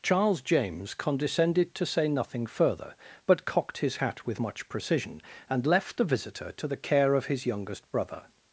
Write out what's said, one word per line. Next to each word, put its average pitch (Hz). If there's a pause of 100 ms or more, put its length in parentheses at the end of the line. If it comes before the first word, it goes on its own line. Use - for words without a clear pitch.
Charles 190
James 101
condescended 165
to -
say 156
nothing 127
further, - (320)
but -
cocked -
his 139
hat -
with 113
much 110
precision, 113 (280)
and 127
left 175
the 233
visitor 110
to -
the 139
care 139
of 131
his 131
youngest 104
brother. 90 (260)